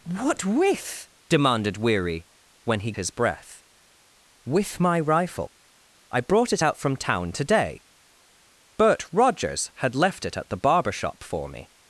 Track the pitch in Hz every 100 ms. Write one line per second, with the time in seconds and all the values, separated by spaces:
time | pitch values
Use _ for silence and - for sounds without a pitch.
0 | 170 185 262 - 190 233 392 - - -
1 | - _ _ 160 139 117 104 98 117 104
2 | 87 82 - _ _ _ - 107 113 104
3 | 90 - 117 76 - - _ _ _ _
4 | _ _ _ _ 120 165 202 - 175 170
5 | 151 156 175 - 78 _ _ _ _ _
6 | _ 123 127 202 240 214 156 - 143 135
7 | - 101 87 85 143 208 95 60 _ _
8 | _ _ _ _ _ _ _ - 214 165
9 | - 180 254 180 76 71 - - 131 127
10 | 185 - 87 92 - 95 135 170 117 -
11 | 80 - - 82 71 60 - _